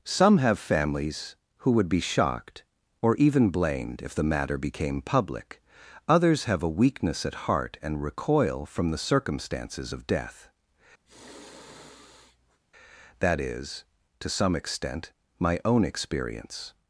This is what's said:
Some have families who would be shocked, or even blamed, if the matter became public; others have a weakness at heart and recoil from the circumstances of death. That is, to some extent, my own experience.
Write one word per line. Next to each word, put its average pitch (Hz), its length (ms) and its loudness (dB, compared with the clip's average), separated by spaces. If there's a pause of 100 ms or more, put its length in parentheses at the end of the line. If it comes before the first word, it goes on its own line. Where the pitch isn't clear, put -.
Some 196 360 6
have 117 180 4
families 73 760 -2 (220)
who - 140 2
would 110 160 4
be 85 120 2
shocked, - 640 -2 (400)
or 113 140 4
even 143 320 6
blamed, 69 520 -2
if - 140 -12
the 82 80 0
matter 71 340 0
became 69 440 -4
public; 78 600 -4 (460)
others 165 380 4
have 90 180 0
a 80 120 -2
weakness 101 480 2
at - 220 -6
heart 71 380 -2
and 76 180 -4
recoil 76 640 -2
from 85 240 -2
the 78 80 -2
circumstances 65 960 -4
of 64 160 -10
death. - 440 -6 (2750)
That 85 220 2
is, 65 420 -8 (360)
to - 100 -6
some 92 260 0
extent, - 560 -8 (260)
my 87 280 0
own 113 180 4
experience. - 920 -6 (160)